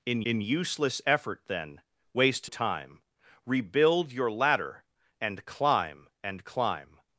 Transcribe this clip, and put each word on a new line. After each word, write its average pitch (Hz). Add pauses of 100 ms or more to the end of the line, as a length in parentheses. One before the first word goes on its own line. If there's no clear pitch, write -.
In 120
in 117
useless 143
effort, 139
then, 80 (320)
waste 131
time; 78 (440)
Rebuild 139
your 123
ladder, 113 (380)
and 104
climb 85 (140)
and 95
climb. 78 (200)